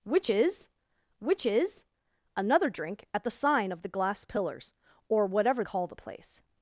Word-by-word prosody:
"Which 280 - +2
is 365 - +2 0.5
which 380 -9 0
is?" 375 - +1 0.5
"Another 280 - +4
drink 195 +8 -8
at 205 - -1
the 240 - -1
sign 240 -4 +3
of 175 -2 -9
the 200 - -6
Glass 195 +2 -1
Pillars, - - -4 0.4
or 215 -2 +4
whatever 215 +5 +3
call 185 -3 -2
the - - -15
place." - - -10
220 Hz, 165 wpm, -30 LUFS, 195-290 Hz, 0.5 s, Another